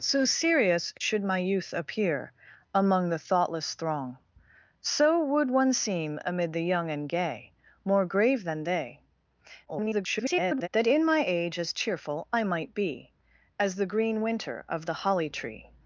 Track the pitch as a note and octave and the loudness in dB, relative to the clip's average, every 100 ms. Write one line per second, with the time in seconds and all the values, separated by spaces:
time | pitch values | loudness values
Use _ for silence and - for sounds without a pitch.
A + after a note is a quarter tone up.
0 | - C#4 C4 - E4 D#4+ G3 F3 - - | 0 2 2 2 2 4 4 2 -2 -6
1 | - G#3+ G3 F#3 F#3 G3 - - E3+ - | -2 0 0 0 0 0 -2 -6 -4 -2
2 | G3 C#3 A#2+ _ - - _ G3 G3 F#3 | 0 0 -4 _ -20 -20 _ 2 4 4
3 | F3 D#3+ - F3+ F3+ D#3+ D3 - E3 D3+ | 2 -2 2 2 2 -2 -6 -4 -4 -4
4 | B2+ B2+ _ - _ - _ _ - - | -6 -10 _ -20 _ -20 _ _ -6 4
5 | D4+ E4+ D4 D4 C4+ B3+ C4 B3 A3 F3+ | 4 4 2 2 2 4 4 2 0 -2
6 | D#3 D3+ - F3+ E3+ E3 E3+ F3+ E3 D3 | -2 -4 -2 -2 -2 -2 0 0 0 -4
7 | D3 E3 F3 A2 - _ _ _ F#3+ G3 | -2 -2 -2 -4 -12 _ _ _ 2 2
8 | F3+ F#3+ A#3 C4+ F3+ D#3 D#3 F3+ B2 B2+ | 4 2 2 2 -2 -4 -2 -2 -4 -12
9 | _ _ _ _ - - - - G#3+ G#3 | _ _ _ _ -20 -20 -10 -4 -2 -2
10 | F#3 G#3+ A#3+ F4+ - C4+ F3 A3 A#3 D4 | -2 -4 0 0 0 -2 0 2 4 4
11 | D#4+ D#4 G#3+ F3 E3+ E3+ E3+ - - F3 | 4 2 2 0 -2 -4 -6 -4 -4 -4
12 | - D3 - A#3 G#3 E3+ D#3+ - F#3+ B2+ | -4 -8 -2 -2 0 -2 -4 -4 -4 -4
13 | - _ _ _ _ - G3+ F#3 F#3+ G#3 | -14 _ _ _ _ -2 -2 0 -2 0
14 | A3+ A3 A3+ A3+ - A#2 - E3 D#3+ D#3+ | 0 0 -2 -2 -6 -10 -6 -6 -4 -2
15 | G3 F#3+ D3+ - A#2+ A2 - - | 0 0 0 -6 -10 -10 -18 -20